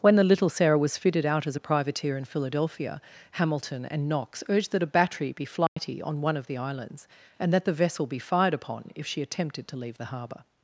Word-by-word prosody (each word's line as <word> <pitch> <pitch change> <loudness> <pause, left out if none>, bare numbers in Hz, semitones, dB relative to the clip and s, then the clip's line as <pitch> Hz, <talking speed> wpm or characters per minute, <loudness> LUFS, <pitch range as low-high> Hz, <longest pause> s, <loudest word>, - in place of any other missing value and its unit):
When 205 -1 +9
the 200 - +8
Little 195 -1 +6
Sarah 155 -3 +5
was 145 -1 +1
fitted 170 -5 +2
out 150 +1 +1
as 145 -2 -3
a - - -3
privateer 145 -1 0
in 135 - -6
Philadelphia, 150 +3 -3 0.3
Hamilton 150 -6 -1
and 150 -1 -3
Knox 145 -7 -3
urged 205 0 +2
that 195 -3 +1
a - - +3
battery 170 -3 +2
be 145 - -6
flighty 165 +2 -2
on 150 -2 -4
one 155 0 +1
of 135 - -9
the 135 - -6
islands 135 +1 -8 0.3
and 180 -1 +1
that 185 +1 +3
the 190 - +3
vessel 165 -2 +1
be 135 0 -6
fired 180 +6 +3
upon 115 -5 -8
if 150 - -9
she 150 - -3
attempted 145 +1 -5
to 140 - -10
leave 120 -2 -9
the 115 - -9
harbor. 120 -1 -10
150 Hz, 225 wpm, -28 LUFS, 140-175 Hz, 0.3 s, When